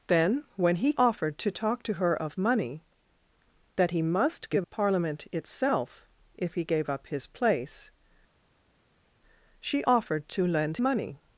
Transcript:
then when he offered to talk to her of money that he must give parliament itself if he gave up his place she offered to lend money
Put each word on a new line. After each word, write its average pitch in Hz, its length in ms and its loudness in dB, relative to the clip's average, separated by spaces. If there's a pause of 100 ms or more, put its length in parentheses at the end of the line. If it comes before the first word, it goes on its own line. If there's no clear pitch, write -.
then 180 360 2 (120)
when 175 220 2
he 269 180 2
offered 220 460 0
to - 140 -2
talk 220 320 -4
to 185 120 -4
her 175 200 2
of 151 220 -6
money 185 460 -2 (920)
that 175 160 2
he 175 100 0
must 180 480 0
give 190 220 0
parliament 180 640 0
itself 175 760 -4 (280)
if - 200 -6
he 175 100 -2
gave 156 240 0
up 139 200 -6
his 143 180 -4
place 160 640 -2 (1700)
she - 260 -2
offered 214 460 2
to 180 180 0
lend 160 340 0
money 214 400 -2 (160)